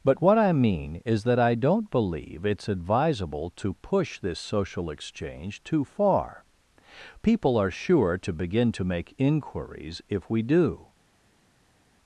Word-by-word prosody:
But 135 -1 +3
what 195 +6 +7
I 210 -4 +5
mean 90 - 0
is 115 -3 0
that 125 0 +4
I 120 0 +5
don't 185 - +1
believe 100 - -3
it's 105 -2 -2
advisable 95 - -1
to 95 -4 -5
push 195 -5 -2
this - - -6
social 95 -5 -4
exchange 75 +5 -11
too 155 -3 -1
far. 200 - 0 0.8
People 175 - +3
are 95 -3 +1
sure 85 +1 +2
to 100 0 -6
begin 110 +8 +1
to 100 - -6
make 90 -2 -4
inquiries 135 - -3
if 100 -1 -5
we 115 0 +1
do. 155 +7 +2
110 Hz, 145 wpm, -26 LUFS, 90-145 Hz, 0.8 s, what